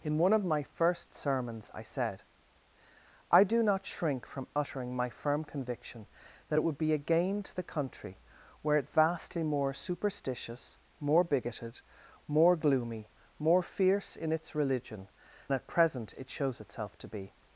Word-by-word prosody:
In 150 0 -1
one 180 +6 +5
of 215 -1 +4
my 155 -5 0
first 170 +4 0
Sermons 120 -6 -1
I - - -8
said, - - -1 1.1
"I 195 - +9
do 230 +4 +2
not 195 -3 +2
shrink 140 -7 -1
from 135 -2 -8
uttering 130 -4 -3
my 125 0 -1
firm 145 +4 -1
conviction 125 -6 -7 0.4
that 155 - +2
it 155 - +4
would 160 -4 -1
be 155 -1 +1
a - - +4
gain 170 +7 +1
to - - -7
the 180 - -3
country 135 - -6 0.4
were 150 0 +3
it 140 -1 -1
vastly 165 +1 +2
more 140 -3 0
superstitious, 135 - -1 0.2
more 155 +5 +4
bigoted, 120 -6 -3 0.5
more 165 +4 +6
gloomy, 120 -8 -1 0.3
more 165 +4 +5
fierce 190 +2 +3
in 160 -1 -4
its 160 -1 -2
religion 125 -9 -2 0.4
at 135 - -1
present 150 -10 +2
it 130 0 -11
shows 135 -4 -1
itself 105 -2 -6
to - - -11
be." 95 -3 -9
150 Hz, 160 wpm, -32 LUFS, 125-170 Hz, 1.1 s, I